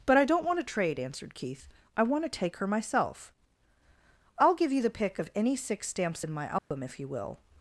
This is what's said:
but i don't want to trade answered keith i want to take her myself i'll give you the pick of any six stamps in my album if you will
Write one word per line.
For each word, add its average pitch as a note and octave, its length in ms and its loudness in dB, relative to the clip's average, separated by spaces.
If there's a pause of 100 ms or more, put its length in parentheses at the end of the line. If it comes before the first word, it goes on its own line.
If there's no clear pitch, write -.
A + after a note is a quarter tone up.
but C4 120 8
i C#4 80 8
don't D#4+ 200 2
want F4 120 2
to E4 60 -2
trade E3+ 340 -2
answered C3 380 -10
keith C3 320 -10 (280)
i A3 60 2
want C#4 220 2
to - 160 -6
take F3 180 -2
her G3 80 -4
myself G#3 680 -2 (1080)
i'll E4+ 160 8
give D#4+ 180 0
you C4+ 100 2
the A3+ 80 2
pick G3+ 300 -2
of D#3+ 160 -6
any A#3+ 220 2
six - 320 -6
stamps E3+ 340 -4
in D#3+ 100 -6
my D3 180 -6
album C#3+ 340 -4
if B2+ 160 -10
you C#3 80 -8
will C3 320 -8 (220)